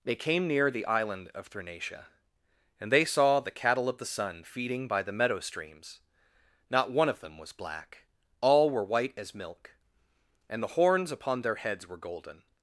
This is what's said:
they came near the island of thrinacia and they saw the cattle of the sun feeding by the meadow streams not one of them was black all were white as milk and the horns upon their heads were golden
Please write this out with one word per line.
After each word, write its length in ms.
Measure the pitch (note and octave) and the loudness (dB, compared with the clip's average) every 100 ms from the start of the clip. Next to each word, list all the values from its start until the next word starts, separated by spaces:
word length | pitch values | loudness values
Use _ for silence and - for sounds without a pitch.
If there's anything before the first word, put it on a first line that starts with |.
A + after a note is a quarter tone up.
they 120 | - | -4
came 320 | A#2 D#3 E3+ F3 | -2 0 0 2
near 240 | C#3+ C#3+ | 2 2
the 140 | A#2+ | 0
island 440 | - A2+ G#2+ F#2+ F2+ | 0 0 0 -6 -8
of 140 | G2 - | -12 -10
thrinacia 560 | G2+ F2 E2+ - - - _ _ _ _ _ _ _ | -12 -10 -10 -10 -12 -18 _ _ _ _ _ _ _
and 120 | G#2+ | 2
they 140 | C3+ | 4
saw 340 | D#3+ - C#3 C#3 | 4 4 6 4
the 120 | C3+ | 0
cattle 360 | - B2 B2 B2+ | 0 2 2 0
of 120 | B2 | -4
the 60 | |
sun 400 | A#2+ - G2+ E2+ | -8 -4 -4 -6
feeding 420 | E2 B2 B2 B2 C3 | -12 -8 -4 -4 -2
by 160 | G2 | -2
the 80 | G2 | -2
meadow 280 | G#2 B2 G2 | 0 0 0
streams 600 | - - D#2 D#2 - - _ _ _ _ _ _ _ | -6 -10 -12 -16 -20 -20 _ _ _ _ _ _ _
not 200 | B2+ A#2+ | 0 2
one 180 | D3 D#3 | 2 0
of 100 | - | 0
them 180 | D#2+ D#2 | -10 -14
was 140 | D#2+ | -16
black 560 | - F2 D#2 - - _ _ _ _ | -12 -10 -10 -12 -20 _ _ _ _
all 320 | B2+ C#3+ D3+ | 6 8 6
were 140 | B2+ | 2
white 280 | G2 A#2 C3 - | 0 0 0 -6
as 180 | G2+ | -12
milk 400 | G#2 F2 E2+ - _ _ _ _ _ _ _ _ | -10 -12 -12 -20 _ _ _ _ _ _ _ _
and 140 | A2+ | -6
the 120 | G#2+ | -2
horns 360 | - F3+ F#3 F3 | 4 4 4 0
upon 300 | D3 - B2+ | -6 -4 -2
their 160 | A#2 G#2+ | -2 -2
heads 280 | A2+ G2 | -4 -6
were 120 | F2 F2+ | -8 -12
golden 480 | F2 F2 D#2+ D#2+ _ _ | -10 -10 -12 -18 _ _